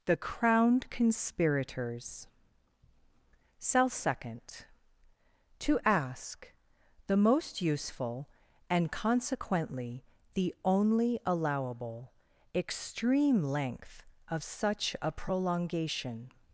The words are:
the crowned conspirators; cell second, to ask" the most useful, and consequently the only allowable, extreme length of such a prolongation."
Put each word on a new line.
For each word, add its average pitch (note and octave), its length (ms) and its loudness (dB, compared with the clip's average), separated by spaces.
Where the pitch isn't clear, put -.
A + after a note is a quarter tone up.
the E3 120 2
crowned A#3 720 2
conspirators; C#3 1400 -2
cell B3+ 280 2
second, - 800 -6
to D4 260 2
ask" C#3+ 680 -2
the G3 80 2
most A3 460 4
useful, C#3 640 -2
and F3 220 2
consequently D#3+ 1120 -2
the F#3 220 0
only A3 600 4
allowable, B2+ 840 -2
extreme B3 880 2
length C#3 600 -4
of E3 160 -4
such - 600 -4
a D3+ 100 -2
prolongation." E3+ 1200 -4